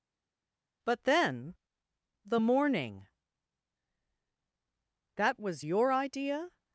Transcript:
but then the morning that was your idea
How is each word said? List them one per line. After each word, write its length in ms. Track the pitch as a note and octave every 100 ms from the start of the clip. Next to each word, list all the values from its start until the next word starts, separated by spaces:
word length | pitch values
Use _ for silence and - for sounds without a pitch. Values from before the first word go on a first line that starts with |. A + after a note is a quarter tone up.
| _ _ _ _ _ _ _ _
but 200 | - A#3+
then 520 | - D#4+ C#4 B2+ C#3 - _ _ _ _ _ _
the 140 | G3+ A3+
morning 720 | A3+ B3+ D4 G#3+ A#2+ G2 G2+ _ _ _ _ _ _ _ _ _ _ _ _ _ _ _ _ _ _ _ _ -
that 240 | A3 B3+
was 260 | G#3 D3+
your 300 | D3+ F#3+ B3+
idea 580 | C4 C#4 C4+ C#4 C#4+ F4+ _ _